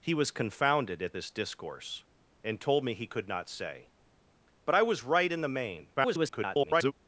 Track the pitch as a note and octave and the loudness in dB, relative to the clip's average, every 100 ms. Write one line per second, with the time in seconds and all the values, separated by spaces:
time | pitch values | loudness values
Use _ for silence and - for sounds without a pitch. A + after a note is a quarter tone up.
0 | - D#3+ C#3 - A2+ - C#3 D3 G#2+ E2+ | 0 0 0 0 -6 2 4 4 0 -4
1 | F2+ F#2 - - G2 - E2 C2+ - - | -4 -6 -8 -4 -6 -6 -10 -10 -12 -14
2 | _ _ _ _ A2+ G#2+ D3 C#3+ B2+ G2 | _ _ _ _ -6 -4 2 2 0 -6
3 | A2+ A#2 G2 F#2 E2 - F2 C2+ - _ | -6 -6 -4 -6 -6 -8 -8 -10 -18 _
4 | _ _ _ _ _ _ - F3+ A#3 G#3 | _ _ _ _ _ _ 2 4 4 0
5 | B2 E3+ F3+ E3+ D3+ C3 A#2 E2+ C#2+ - | 2 4 4 0 -2 -2 -4 -8 -6 2
6 | C#3 D#3+ D#3 - G2+ F#2+ C#3 D#3+ C#3 - | 2 2 0 0 -2 0 2 2 2 -2